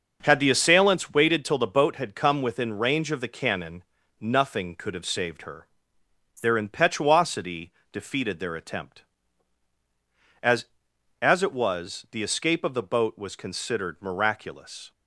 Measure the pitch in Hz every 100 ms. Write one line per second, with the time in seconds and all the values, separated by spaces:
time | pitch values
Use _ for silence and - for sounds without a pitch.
0 | _ _ - 147 139 123 - 175 196 185
1 | - 147 160 160 - 139 113 139 156 -
2 | 120 - 147 143 123 120 117 101 120 156
3 | 151 147 120 - 131 95 85 85 _ _
4 | _ _ 110 131 139 110 90 82 107 90
5 | - - 87 76 - 76 _ _ _ _
6 | _ _ _ - 117 113 107 - 170 -
7 | 147 160 170 - 90 85 85 _ _ 101
8 | - 139 113 85 90 82 - 98 76 -
9 | _ _ _ _ _ _ _ _ _ _
10 | _ _ _ _ 120 120 - _ _ _
11 | _ _ 131 180 190 131 110 87 90 -
12 | - 113 101 - 160 165 170 127 98 120
13 | 110 - 98 - 101 - - 113 95 -
14 | 98 90 107 107 85 69 - - - _